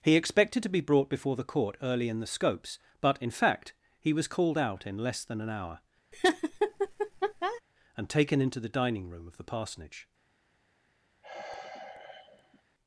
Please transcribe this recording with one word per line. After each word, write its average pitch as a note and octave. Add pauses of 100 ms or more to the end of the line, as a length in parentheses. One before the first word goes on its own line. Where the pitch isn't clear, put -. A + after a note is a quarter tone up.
He D#3
expected G#3
to G#3
be F#3
brought C#3
before C3+
the C#3
court A2+
early B2
in A2+
the A2
scopes - (220)
but, C#3
in A#2+
fact, - (260)
he D#3
was D3+
called E3
out A2
in G2
less A#2+
than A2
an A2
hour, F#2 (2250)
and G2+
taken D3
into C3
the A2+
dining A2
room E2+
of F2
the -
parsonage. - (2750)